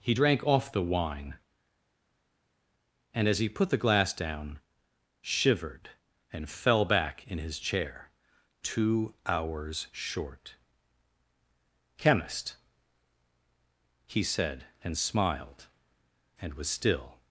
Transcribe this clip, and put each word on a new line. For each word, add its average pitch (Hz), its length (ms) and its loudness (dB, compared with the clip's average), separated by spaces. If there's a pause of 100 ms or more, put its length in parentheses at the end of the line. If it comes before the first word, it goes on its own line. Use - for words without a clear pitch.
He 120 120 0
drank 139 320 4
off 139 260 4
the 101 100 2
wine, 78 560 -2 (1800)
and 107 140 2
as 98 120 4
he 110 100 2
put 185 200 0
the 123 80 2
glass 104 360 4
down 76 460 -6 (640)
shivered, 85 680 0 (420)
and 76 180 -8
fell 110 360 4
back 87 420 0
in 87 100 -6
his 78 200 -6
chair." - 540 -4 (500)
Two 110 640 0
hours 80 680 -4
short. - 600 -10 (1400)
Chemist!" - 600 0 (1500)
he 104 160 -2
said, 71 420 -4 (180)
and 82 140 -4
smiled, 85 680 -2 (720)
and 80 140 -8
was - 160 -8
Still. - 480 -2 (120)